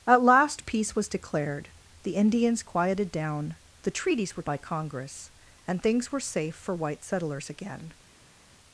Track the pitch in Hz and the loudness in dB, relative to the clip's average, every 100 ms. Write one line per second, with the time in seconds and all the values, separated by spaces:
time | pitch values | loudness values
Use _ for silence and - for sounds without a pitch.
0 | - 247 247 254 294 - - 220 214 - | 6 8 10 8 6 -2 -4 -2 0 -2
1 | 202 185 - 160 147 143 - - - - | -2 -6 -2 -2 -2 -6 -10 -20 -20 -10
2 | 196 190 214 233 233 233 - 180 180 190 | -4 4 4 4 2 0 -2 0 0 0
3 | 196 165 156 151 151 160 - - - - | -2 -4 -4 -4 -6 -10 -16 -8 -6 -2
4 | 381 254 190 - 160 143 - 160 156 139 | -2 0 -2 -6 -6 -6 -6 -6 -6 -8
5 | 135 - - - - - - 180 220 233 | -10 -14 -18 -20 -20 -16 -6 0 2 2
6 | 240 277 - 180 156 - - 175 151 147 | -2 -6 -4 -4 -4 -6 -6 -4 -4 -6
7 | - 190 160 143 - 147 190 131 160 - | -6 -4 -4 -6 -10 -12 -12 -12 -16 -20
8 | - - - - - - - | -20 -20 -20 -20 -20 -20 -20